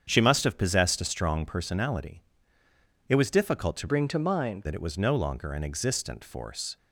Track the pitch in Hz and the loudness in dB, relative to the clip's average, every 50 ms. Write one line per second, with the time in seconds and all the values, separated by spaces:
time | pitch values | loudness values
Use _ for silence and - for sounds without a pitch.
0 | _ - - 120 113 120 139 - - - - - 104 90 90 95 90 87 - - | _ 2 4 6 6 6 6 6 2 -2 0 0 -2 2 4 4 4 4 2 -2
1 | 85 - - - 92 80 78 80 78 - - 92 - - 87 95 113 147 123 80 | -4 -6 -4 -2 0 0 0 0 -2 -2 -4 -6 -4 -2 -2 -2 -2 -2 -4 -6
2 | - 78 - 87 _ _ _ _ _ _ _ _ _ _ _ _ _ _ _ _ | -6 -10 -14 -18 _ _ _ _ _ _ _ _ _ _ _ _ _ _ _ _
3 | _ _ 131 139 139 - - - 208 - - - - 85 - - - - 143 147 | _ _ 4 4 4 4 4 2 2 2 -2 0 0 -2 -2 -2 -2 0 0 0
4 | 147 135 - 156 156 180 196 175 135 117 101 95 - 78 73 - - 82 78 92 | 0 0 0 0 0 0 0 0 -2 -2 -4 -6 -6 -6 -6 -4 -6 -6 -2 0
5 | 101 123 147 127 82 71 69 69 - 73 71 73 76 73 73 - - 127 127 - | 0 2 2 2 0 -2 -2 -4 -6 -6 -4 -4 -4 -4 -4 -2 -2 -2 -2 -2
6 | - - 58 - - - - 64 58 55 - - - - - _ _ _ | -6 -8 -12 -12 -14 -14 -12 -10 -10 -10 -10 -10 -10 -10 -12 _ _ _